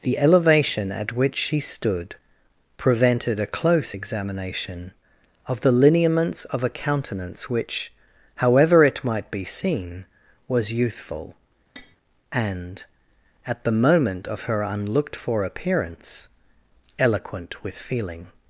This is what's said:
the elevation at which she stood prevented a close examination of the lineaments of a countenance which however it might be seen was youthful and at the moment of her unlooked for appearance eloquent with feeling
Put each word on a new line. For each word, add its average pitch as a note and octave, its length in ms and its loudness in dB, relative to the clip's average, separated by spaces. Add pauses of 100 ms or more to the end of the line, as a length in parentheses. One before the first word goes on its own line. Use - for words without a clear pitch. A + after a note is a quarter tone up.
the C3 140 0
elevation D3+ 720 4
at G#2 220 -6
which C3 240 0
she - 220 -2
stood F#2+ 560 -2 (600)
prevented A#2+ 640 2
a G#2 60 0
close E3 500 0
examination F#2+ 1000 -6 (540)
of B2 140 -4
the C3 120 4
lineaments D#3+ 720 4
of B2 180 -4
a B2 60 -2
countenance G#2 800 -4
which - 420 -4 (460)
however D3+ 480 6
it - 180 0
might A2+ 260 -4
be G2 140 -6
seen F#2 600 -4 (420)
was A#2 240 0
youthful A2 640 -4 (960)
and F#2+ 540 -4 (600)
at - 200 -6
the A2+ 80 2
moment A2+ 560 2
of G#2+ 140 -8
her G#2+ 200 -2
unlooked G#2 540 -2
for A2 260 -4
appearance F#2+ 880 -6 (680)
eloquent G#2 680 -2
with F#2+ 100 -8
feeling F#2 560 -8 (180)